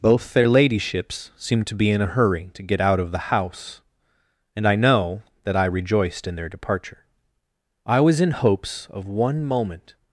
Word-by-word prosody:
Both 115 +2 +3
their 120 -2 +5
ladyships 110 -8 +2
seemed 115 -3 -1
to 110 - -6
be 105 0 +2
in 105 0 +1
a 100 - 0
hurry 95 -6 0
to 95 - -16
get 100 +1 -2
out 95 -1 +3
of 85 -1 -5
the 90 -1 -6
house, - - -4 0.7
and 105 0 +1
I 100 - +5
know 105 -5 +3 0.2
that 100 -1 -2
I 95 - +3
rejoiced 95 +1 -1
in 90 -2 -7
their 85 -1 -8
departure. - - -7 0.8
I 125 +3 +3
was 160 +2 +5
in 180 -2 +3
hopes 100 -7 -1
of 100 -1 -11
one 120 +10 -1
moment 115 - -4
105 Hz, 185 wpm, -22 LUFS, 95-120 Hz, 0.8 s, their